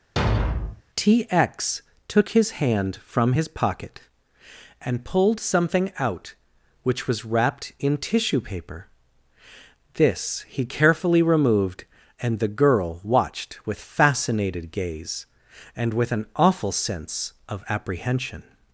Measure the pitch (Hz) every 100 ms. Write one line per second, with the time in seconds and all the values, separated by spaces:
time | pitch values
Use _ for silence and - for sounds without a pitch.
0 | _ - 58 55 - - - - _ -
1 | 208 233 - 175 131 - - - _ _
2 | - 208 208 226 214 - 135 107 95 -
3 | - - 120 131 160 - 110 - - -
4 | _ _ _ _ - - - _ 127 123
5 | - 185 196 220 - 180 170 185 190 -
6 | 127 87 - - _ _ _ _ 127 127
7 | - 113 113 113 123 - - _ 139 143
8 | - 226 226 143 - 92 - 82 - _
9 | _ _ _ _ - - - _ _ -
10 | 143 90 - - - - 127 - 156 160
11 | 175 170 165 160 135 104 95 92 - _
12 | _ _ 120 110 110 107 143 117 87 82
13 | 98 123 90 - - - - 101 - -
14 | 147 127 - 110 98 87 82 98 90 80
15 | 82 - - _ _ - - - 117 110
16 | 117 110 107 - 175 180 101 - - 87
17 | 78 - - _ - 98 - 90 - 87
18 | 123 127 - 82 - _ _